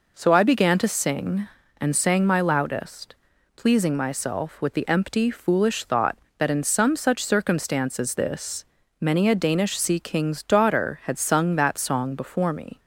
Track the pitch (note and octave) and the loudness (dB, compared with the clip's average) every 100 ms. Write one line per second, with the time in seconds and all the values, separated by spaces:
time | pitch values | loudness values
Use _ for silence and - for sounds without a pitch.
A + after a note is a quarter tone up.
0 | _ - E3+ E3+ G#3+ C4 F3+ F3+ A3 - | _ -2 4 6 4 4 4 2 0 -2
1 | D#3 C#3 F3+ F#3+ G3+ _ _ _ D3 D3 | -4 -4 -4 -4 -6 _ _ _ -2 0
2 | F3+ F#3 F#3+ F#3 F3 D3 C3+ C3+ - - | 2 2 2 2 2 0 0 -6 -8 -18
3 | - - _ _ _ - A#3 A#3 F3 C#3+ | -20 -20 _ _ _ -2 2 2 2 0
4 | C3 C#3 B2+ G2 D#3+ - D3 - - E3+ | -2 -4 -4 -4 -6 -4 -4 -2 0 0
5 | F#3+ A3 A#3 - - F3+ G#3+ - - A#2+ | 2 -2 -2 -2 0 2 2 -2 -2 0
6 | G#2+ - _ _ D3+ D3 D3 - A#3 D#4 | 0 -4 _ _ -2 0 -2 2 2 2
7 | - B3 - G#3 - E3+ - C#3 C3 - | 0 -2 0 0 2 -2 -2 -2 -2 -4
8 | B2 - - - - - - _ _ _ | -4 -2 -4 -4 -8 -12 -14 _ _ _
9 | D#3 D#3+ G#3 G#3+ D#3+ D#3+ G3+ - - E3+ | 0 2 2 2 0 0 -2 -2 -2 -2
10 | - D#3+ D#3 D3+ - G#3 A3 D3 E2 D#3 | -2 -2 -2 -4 2 4 4 2 -4 -6
11 | - B2+ - D#3 E3+ E3 C#3+ - - C3 | -8 -6 0 2 2 2 0 -2 -4 -2
12 | C3 C3+ C3+ - F3+ D3+ - - | -2 -6 -6 -4 -2 -4 -10 -18